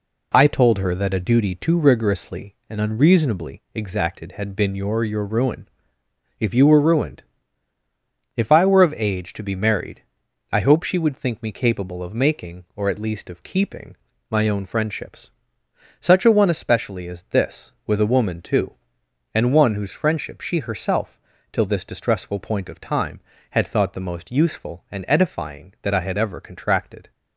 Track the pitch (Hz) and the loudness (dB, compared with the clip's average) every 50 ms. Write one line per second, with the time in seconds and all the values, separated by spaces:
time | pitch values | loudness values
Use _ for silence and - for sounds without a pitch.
0 | _ _ _ _ _ _ - 127 143 143 - - 127 120 110 95 95 92 87 90 | _ _ _ _ _ _ 4 4 4 4 4 4 4 4 4 2 0 -2 -2 -2
1 | 101 95 95 92 87 117 117 117 104 95 90 - - - 170 175 151 143 127 113 | -2 -2 -2 -2 0 2 2 2 2 0 -4 -4 -2 0 0 4 4 4 4 4
2 | 113 104 98 - - - - 92 95 101 _ _ _ _ 110 104 107 107 110 110 | 2 -2 -2 -2 -6 -10 -12 -12 -12 -14 _ _ _ _ -4 -4 -2 -2 2 2
3 | 135 170 185 175 156 135 104 85 82 69 69 - _ _ _ 113 104 92 90 107 | 4 6 6 4 4 0 -2 -4 -6 -10 -10 -14 _ _ _ -10 -8 -4 -2 -2
4 | 85 85 - - - 87 - - 101 101 95 95 104 98 98 98 98 101 110 113 | -2 -2 -4 -8 -14 -14 -8 -8 -8 -8 -2 -2 -2 -2 -2 -4 -4 -2 -2 -2
5 | 117 107 107 107 104 98 107 117 131 123 82 - - _ _ _ _ _ _ _ | -2 -2 -2 -4 -4 -2 -2 0 0 0 -4 -6 -14 _ _ _ _ _ _ _
6 | _ _ _ _ _ _ _ _ 110 98 101 123 139 151 151 151 143 160 165 151 | _ _ _ _ _ _ _ _ -4 0 4 4 6 6 6 6 6 4 2 0
7 | 95 71 67 - _ _ _ _ _ _ _ _ _ _ _ _ _ _ _ _ | 0 -4 -8 -16 _ _ _ _ _ _ _ _ _ _ _ _ _ _ _ _
8 | _ _ _ _ _ _ _ - 110 - 151 165 190 196 196 190 185 156 - - | _ _ _ _ _ _ _ -4 2 4 4 6 6 6 6 6 4 4 2 -2
9 | 113 104 95 92 90 - - - 104 101 98 92 104 110 110 85 - 82 90 _ | -2 -2 -2 -4 -6 -10 -12 -8 -6 -6 -4 0 0 0 0 0 -4 -8 -14 _
10 | _ _ _ _ _ _ _ _ _ _ - 104 92 127 151 165 - - - 180 | _ _ _ _ _ _ _ _ _ _ -2 0 4 4 4 4 2 -4 -4 0
11 | 160 151 135 _ - 127 113 - - 110 - - - 120 113 - 95 92 90 90 | -2 -2 -4 _ -6 -6 -4 -4 -8 -8 -6 0 0 0 0 0 -4 -8 -6 -8
12 | 90 90 104 117 131 151 151 - - 85 87 90 87 _ _ - 101 101 90 - | -8 -6 -2 0 0 0 0 -2 -10 -12 -12 -14 -18 _ _ -4 -4 -4 -2 -2
13 | 107 110 107 - - - 87 _ _ - - 185 202 - - - - - - _ | -4 -4 -4 -6 -8 -14 -14 _ _ -4 -2 -2 -2 -2 -6 -16 -16 -16 -20 _
14 | _ _ _ _ _ _ 110 107 107 110 104 101 98 - - 113 110 107 - - | _ _ _ _ _ _ -2 0 0 0 0 -2 -4 -4 -4 -4 -4 -4 -6 -10
15 | - - - - - _ _ _ _ _ _ _ _ _ _ _ _ _ _ _ | -12 -14 -16 -20 -20 _ _ _ _ _ _ _ _ _ _ _ _ _ _ _
16 | - - 180 185 - 233 214 208 202 180 165 - - - 120 113 - - 98 92 | 4 4 4 6 6 4 6 6 4 4 2 -2 0 0 0 0 0 -8 -10 -8
17 | 87 87 90 87 _ _ - 127 104 - - - - - _ _ _ - 107 101 | -8 -8 -10 -12 _ _ 0 0 0 0 -6 -20 -20 -20 _ _ _ -2 2 2
18 | 107 104 123 131 117 95 85 85 - - 143 123 95 - _ _ _ _ _ _ | 2 2 2 2 2 0 -4 -8 -6 -2 0 0 0 -2 _ _ _ _ _ _
19 | _ _ _ _ _ _ _ 113 117 123 135 156 147 117 104 101 104 98 - - | _ _ _ _ _ _ _ 0 0 4 4 4 4 4 2 -2 -4 -6 -8 -2
20 | - 151 165 160 - - - - - - 180 165 120 - 107 - - - 190 117 | -2 -2 -2 -2 -6 -12 -14 -14 -8 -4 -4 -4 -4 -6 -10 -6 -4 -2 -2 -2
21 | 95 _ _ _ _ _ _ _ _ _ - - 107 95 104 92 - - 101 - | -2 _ _ _ _ _ _ _ _ _ -2 -2 0 0 0 -2 -2 -8 -14 -6
22 | - - 113 98 - _ 104 98 - - 110 101 90 - - _ - - 147 135 | -2 -2 -2 -2 -2 _ -8 -8 -4 -4 -4 -4 -4 -8 -14 _ -8 -4 -4 -2
23 | 92 76 82 90 _ _ _ _ _ _ - 117 104 - - 110 98 92 _ 95 | -2 -4 -8 -14 _ _ _ _ _ _ -2 -2 -2 0 0 0 0 0 _ -8
24 | 92 90 85 85 - - 123 135 165 160 - - - 76 82 - _ _ 104 98 | -6 -6 -8 -8 -10 -4 0 0 0 0 0 -8 -12 -12 -12 -12 _ _ -10 -10
25 | 92 - 143 160 185 - - - 76 76 73 71 80 95 _ _ - 101 101 92 | -2 0 2 2 2 0 -2 -8 -8 -8 -10 -14 -18 -20 _ _ -4 -2 -2 0
26 | 87 95 92 101 113 104 92 71 - - 95 - - - 98 92 - _ - - | -2 -2 -2 -2 -2 -2 -4 -12 -14 -16 -18 -8 -2 0 0 0 -2 _ -20 -20
27 | - _ _ _ _ _ _ | -20 _ _ _ _ _ _